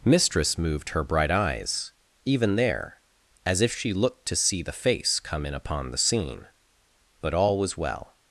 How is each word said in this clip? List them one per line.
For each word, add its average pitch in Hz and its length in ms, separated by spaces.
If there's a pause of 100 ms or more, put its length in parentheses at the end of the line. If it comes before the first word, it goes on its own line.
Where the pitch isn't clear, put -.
Mistress 120 540
moved 78 320
her 80 140
bright 76 260
eyes, 87 600 (340)
even 117 300
there, 110 460 (440)
as 92 160
if 120 140
she 110 180
looked 104 340
to - 80
see - 260
the - 100
face - 480
come 76 260
in 71 80
upon 69 380
the 62 60
scene; 73 500 (760)
but 78 120
all 98 260
was 95 180
well. - 380 (160)